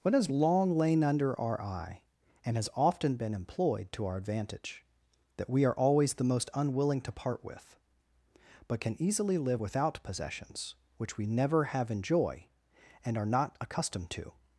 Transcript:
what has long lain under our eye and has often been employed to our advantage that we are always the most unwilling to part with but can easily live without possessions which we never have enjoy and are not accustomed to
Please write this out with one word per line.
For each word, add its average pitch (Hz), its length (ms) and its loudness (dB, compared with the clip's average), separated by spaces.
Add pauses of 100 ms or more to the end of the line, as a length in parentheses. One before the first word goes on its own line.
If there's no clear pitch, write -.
what 214 140 2
has 220 160 4
long 170 440 4
lain 160 280 4
under 143 360 2
our 113 220 -2
eye 90 400 -8 (420)
and 120 120 0
has 110 200 -2
often 139 400 2
been 110 180 -4
employed 107 580 -2
to 107 140 -4
our 92 100 -2
advantage 104 680 -6 (540)
that 104 120 -6
we 135 140 4
are 127 100 4
always 143 400 4
the 131 100 -2
most 127 300 0
unwilling 139 480 0
to 117 100 -8
part - 320 -6
with - 320 -14 (920)
but 117 120 -2
can 113 220 -4
easily 202 360 0
live 127 240 0
without 135 440 -2
possessions - 720 -10 (220)
which - 200 -6
we 107 80 -2
never 139 400 2
have 123 260 -2
enjoy 104 560 0 (580)
and 113 120 0
are 107 80 0
not 123 360 0
accustomed - 500 -6
to - 220 -10 (260)